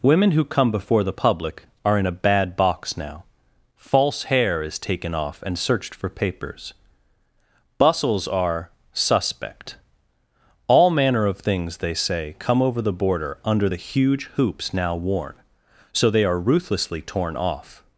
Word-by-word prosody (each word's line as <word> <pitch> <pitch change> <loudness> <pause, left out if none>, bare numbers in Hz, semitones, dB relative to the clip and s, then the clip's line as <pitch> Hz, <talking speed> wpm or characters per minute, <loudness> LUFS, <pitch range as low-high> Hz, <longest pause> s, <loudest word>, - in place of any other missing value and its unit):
Women 170 +10 +6
who 155 -1 +3
come 135 -4 +2
before 105 +1 +1
the 95 - -3
public - - -1 0.2
are 105 0 +3
in 100 - +1
a 90 - 0
bad 95 0 +1
box 95 -3 0
now. 75 +5 -10 0.5
False 135 +1 +1
hair 130 -9 +2
is 75 0 -6
taken 85 -3 -5
off 75 -2 -5
and 90 -3 -4
searched - - -1
for - - -6
papers. - - -6 1.0
Bustles 140 - +3
are 85 -3 -2 0.2
"suspect." - - -1 0.9
All 180 +1 +7
manner 135 -8 +3
of 100 -1 -1
things, 85 -5 -3
they 85 -1 -3
say, 80 -5 -2
come 125 +1 +1
over 125 -3 0
the 105 -2 0
border 90 -3 -2
under 105 -3 +1
the 90 - -3
huge 135 +10 0
hoops 115 - -1
now 90 -2 -1
worn; 90 -3 -4 0.6
so 115 - +4
they 110 -1 +3
are 90 -2 +1
ruthlessly 135 - 0
torn - - -5
off. - - -6
100 Hz, 155 wpm, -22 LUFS, 85-130 Hz, 1.0 s, All